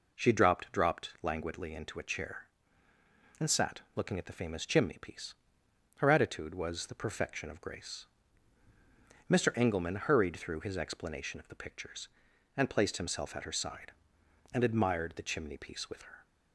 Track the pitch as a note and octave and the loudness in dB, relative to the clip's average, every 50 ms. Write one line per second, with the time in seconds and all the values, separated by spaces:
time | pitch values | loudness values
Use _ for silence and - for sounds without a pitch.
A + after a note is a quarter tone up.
0 | _ _ _ - - B2+ A2 G#2 G#2 F2+ F2 - - - - G2+ F2 E2+ D#2 - | _ _ _ 4 4 4 8 8 8 8 8 4 -2 -6 2 4 4 4 2 0
1 | - - - - - D#2+ D#2 D#2 D#2 D#2+ D#2 - F2 D#2+ D#2+ D#2 D#2 - - - | -10 -16 -14 -4 -4 -2 -2 -2 -4 -6 -6 -6 -8 -8 -6 -8 -10 -8 -8 -10
2 | - - - - D#2 - - - - _ _ _ _ _ _ _ _ _ _ _ | -6 -6 -4 -4 -4 -6 -8 -12 -14 _ _ _ _ _ _ _ _ _ _ _
3 | _ _ _ _ _ _ - - D#3+ D#3 - - G2+ - - - - _ _ A2 | _ _ _ _ _ _ -6 -4 0 0 2 2 2 0 -2 -14 -20 _ _ -4
4 | G2+ - G#2+ F2+ - - - - F#2+ D#2+ D#2+ D#2+ - - - E3 A2+ D#2+ - - | -2 -2 -4 -4 -4 -8 -8 -8 -6 -6 -6 -8 -6 2 4 4 4 4 -4 -10
5 | - - - - - - - _ _ _ _ _ _ _ _ _ _ _ _ - | -16 -16 -14 -14 -14 -14 -14 _ _ _ _ _ _ _ _ _ _ _ _ 2
6 | D3 C#3 D3+ D#3 A#2 - - - D#2 D#2 F2+ F2+ E2 E2+ E2+ E2+ - - - - | 4 4 6 6 4 2 0 -8 -8 -8 -6 -4 -4 -4 -4 -6 -8 -10 -10 -4
7 | - A2+ - - - - - - - D2+ D#2+ F2 - - - - - - - - | -4 -4 0 0 -2 -2 -2 -10 -10 -10 -12 -10 -10 -10 -10 -10 -12 -12 -12 -12
8 | - _ _ _ _ _ _ _ _ _ _ _ _ - _ _ _ _ - _ | -14 _ _ _ _ _ _ _ _ _ _ _ _ -20 _ _ _ _ -20 _
9 | _ _ - - _ - F3 F3+ - - - A#2 A#2+ A#2+ G#2 F#2 E2+ E2+ F#2+ G#2 | _ _ -20 -20 _ 4 4 6 6 4 4 4 4 4 4 2 0 -2 -4 -4
10 | - - D3+ A#2+ G2 F2 D#2+ - - - E2 D#2 - G#2 F#2+ F#2 D#2 - - - | 2 4 4 6 6 4 0 -6 -6 -6 -6 -4 -4 -4 -4 -4 -4 -4 -6 -8
11 | - E2+ D#2 C2+ - - - - - _ - _ - - _ - - - - - | -8 -8 -8 -6 -8 -8 -10 -10 -14 _ -16 _ -12 -12 _ -12 -14 -14 -14 -16
12 | - - _ _ _ _ _ _ _ _ _ - C#3 - - - G#2 F#2+ - - | -16 -16 _ _ _ _ _ _ _ _ _ -2 -2 2 4 2 2 2 2 -4
13 | F2+ E2 - - D2 - - D2 - - - - - D2+ - - - - - _ | -4 -4 -2 -4 -6 -6 -8 -10 -8 -6 -6 -4 -6 -6 -8 -10 -16 -18 -20 _
14 | _ _ _ _ _ _ _ _ _ - - B2 A#2+ A#2 A2 A2 G2+ F#2 F2+ E2 | _ _ _ _ _ _ _ _ _ -4 2 4 4 4 6 4 4 4 4 0
15 | E2 D#2+ - - - - - - D#2+ D2 C#2+ - - - - - - - - - | -2 -4 -6 -8 -6 -6 -6 -6 -6 -8 -10 -10 -12 -14 -10 -12 -10 -10 -12 -14
16 | - - - - _ _ _ _ _ _ | -14 -20 -20 -20 _ _ _ _ _ _